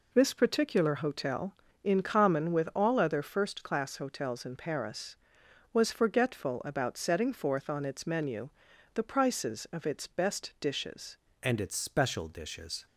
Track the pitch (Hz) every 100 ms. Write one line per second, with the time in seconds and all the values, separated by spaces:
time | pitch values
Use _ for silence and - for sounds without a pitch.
0 | _ 240 269 - 233 - 294 196 156 143
1 | 151 - 139 127 190 _ _ _ - 190
2 | 185 220 202 156 160 165 160 - 214 254
3 | 165 151 - 196 202 - - 156 135 -
4 | 135 - 139 120 127 127 170 151 107 -
5 | - - _ _ - - _ 226 226 -
6 | 226 240 247 - 139 123 147 143 123 -
7 | - 170 247 240 147 135 - 147 139 135
8 | - 165 147 107 127 _ _ - _ -
9 | 220 269 262 - 120 110 - 170 156 135
10 | - - 190 - - _ 147 135 - -
11 | - - _ _ 127 113 95 - - -
12 | 131 - 80 82 78 - 82 - -